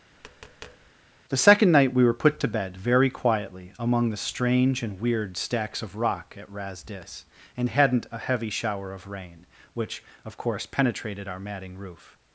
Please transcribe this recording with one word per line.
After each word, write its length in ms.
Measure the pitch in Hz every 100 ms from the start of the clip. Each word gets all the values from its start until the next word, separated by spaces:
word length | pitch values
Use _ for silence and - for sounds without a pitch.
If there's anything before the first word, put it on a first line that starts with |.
| _ _ - _ - _ - - _ _ _ _ _
The 60 | 131
second 360 | - 202 196
night 220 | 156 135
we 120 | 127 120
were 80 |
put 260 | 117 151 -
to 80 | 127
bed 300 | 107 95 92
very 320 | 107 127 131
quietly 640 | - 120 110 104 92 90 -
among 320 | 120 120 120
the 60 | 104
strange 680 | - - 123 127 127 131
and 160 | 113 95
weird 380 | 120 113 104 90
stacks 460 | - 117 107 -
of 160 | 101 101
rock 380 | 117 92 - -
at 120 | -
Ras 320 | 101 98 92
Dis, 440 | - 98 - - - - - -
and 120 | 120
hadn't 360 | 117 135 123 -
a 40 | 117
heavy 320 | - 123 110
shower 440 | - 113 101 98
of 140 | 95 98
rain, 380 | 98 90 85 85 _ -
which, 280 | 120 110 - - -
of 120 | 113 -
course, 320 | 120 104 -
penetrated 600 | - 131 104 110 98 98
our 120 | 92
matting 380 | 101 98 92 92
roof. 380 | 98 85 - _ _